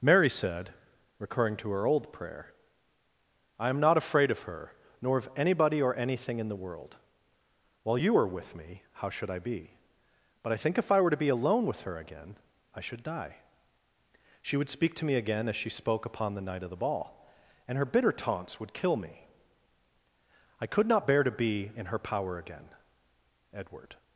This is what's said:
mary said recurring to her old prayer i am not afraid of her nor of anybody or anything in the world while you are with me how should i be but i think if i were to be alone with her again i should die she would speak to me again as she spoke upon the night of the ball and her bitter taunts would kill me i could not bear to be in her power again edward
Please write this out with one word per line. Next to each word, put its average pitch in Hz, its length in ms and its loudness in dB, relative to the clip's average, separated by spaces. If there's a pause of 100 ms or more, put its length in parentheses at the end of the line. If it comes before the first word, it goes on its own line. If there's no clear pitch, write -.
mary 160 280 8
said 90 420 -4 (460)
recurring 107 360 0
to 107 140 -8
her 101 160 -2
old 139 260 0
prayer 80 420 -12 (1040)
i 117 100 0
am 135 100 0
not 156 180 6
afraid 143 340 4
of - 120 -2
her 80 300 -12 (260)
nor 131 200 0
of 113 160 -6
anybody 156 440 2
or 127 160 2
anything 123 440 -2
in 110 100 -4
the 101 120 -6
world 85 360 -10 (880)
while 117 160 2
you 202 180 4
are 117 100 6
with 90 280 -8
me 85 260 -14 (120)
how - 160 -6
should 95 200 -6
i 92 80 -4
be 90 400 -8 (680)
but 113 80 -2
i 110 60 2
think 175 220 0
if - 120 0
i 196 80 8
were 175 120 6
to 151 140 2
be 143 40 6
alone 156 380 4
with - 140 -2
her 87 180 -6
again 78 360 -14 (380)
i - 80 -12
should 117 220 -10
die 156 320 -8 (1040)
she - 160 -2
would 143 140 -2
speak 160 240 -2
to 160 100 -4
me 147 80 2
again 110 340 0
as 107 80 -2
she - 140 -6
spoke 110 340 -2
upon 104 300 -4
the 101 80 -6
night 92 220 -6
of 90 80 -10
the 90 120 -6
ball - 460 -6 (380)
and 123 100 -4
her 139 80 2
bitter 226 260 2
taunts - 480 -4
would 107 140 -10
kill 180 220 0
me 87 320 -10 (1300)
i 117 60 -4
could 208 220 2
not 226 180 4
bear 143 160 6
to 135 80 2
be 107 460 0
in 107 120 -8
her 107 120 -4
power 95 400 -4
again 80 300 -14 (840)
edward - 440 -14 (180)